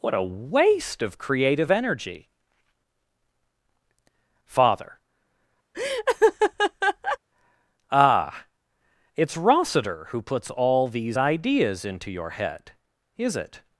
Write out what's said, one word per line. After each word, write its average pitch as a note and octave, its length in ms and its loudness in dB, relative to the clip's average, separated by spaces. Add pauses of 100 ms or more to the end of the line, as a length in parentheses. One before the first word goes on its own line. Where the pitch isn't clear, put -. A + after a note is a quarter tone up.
What - 140 -2
a F#2+ 80 0
waste E3+ 800 0
of G#2 160 -6
creative C#3 520 0
energy!" F#3 600 -2 (2250)
Father: - 560 0 (3000)
"Ah B2 540 4 (680)
it's D#3 220 -2
Rossiter D3+ 680 0
who A#2+ 140 -6
puts A#2+ 300 -6
all B2+ 380 2
these A#2 320 -4
ideas D3+ 680 0
into G2 280 -8
your E2+ 180 -8
head, F2 440 -8 (440)
is A3+ 180 -4
it?" - 260 -10 (180)